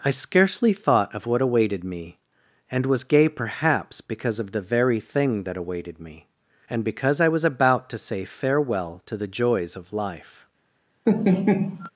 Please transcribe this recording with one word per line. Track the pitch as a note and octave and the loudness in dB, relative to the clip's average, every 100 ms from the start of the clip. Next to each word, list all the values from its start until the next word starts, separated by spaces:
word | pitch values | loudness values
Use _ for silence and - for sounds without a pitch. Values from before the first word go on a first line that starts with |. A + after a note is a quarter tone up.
I | C#3+ | -2
scarcely | C3 - F#3 F#3+ - A#3 | -2 2 4 4 2 0
thought | F#3+ - A#2 G2+ | 2 4 4 2
of | G#2+ A#2+ | -4 -2
what | A#2+ | 0
awaited | C3 A#2+ A2 G2 | 2 2 2 0
me, | F#2 F2 E2+ - _ _ _ _ _ | -6 -8 -10 -16 _ _ _ _ _
and | C3 C3 | -2 0
was | B2+ | -2
gay | - D3 D#3 | 4 4 4
perhaps | D#3 A2+ - D#3 B2 - - | 0 -8 -2 0 0 -4 -16
because | - A2 B2 G#2+ | -10 -4 -2 -4
of | G2+ | -4
the | G#2 | -6
very | F#2+ A#2+ B2+ A2+ | -2 2 2 0
thing | - C#3+ C#3 G#2+ | -2 -2 0 0
that | F#2 F2+ | -4 -6
awaited | F2 F2 E2+ E2 | -6 -6 -8 -14
me, | E2 D#2 _ _ _ _ _ | -16 -18 _ _ _ _ _
and | A#2+ | -4
because | A2 A2 C3 C#3+ | -4 -2 -2 2
I | E3 | 2
was | D#3+ | 2
about | D#3+ C3 C3 B2 - | -2 2 2 2 -2
to | A2 | -12
say | - G2+ | -6 -8
farewell | F#2+ - C3 C#3+ C#3 G2+ E2+ F2+ | -8 -6 0 0 0 -2 -4 -10
to | - | -10
the | G#2 G#2 | -8 -6
joys | F#2+ A#2+ G#2+ E2+ | -2 0 0 -2
of | F#2+ F2 | -10 -8
life. | G#2 G2+ E2 - - _ _ _ _ _ _ - G3+ G3+ F3+ - - - - - | -6 -6 -8 -18 -20 _ _ _ _ _ _ 0 2 2 2 2 2 -2 -6 -16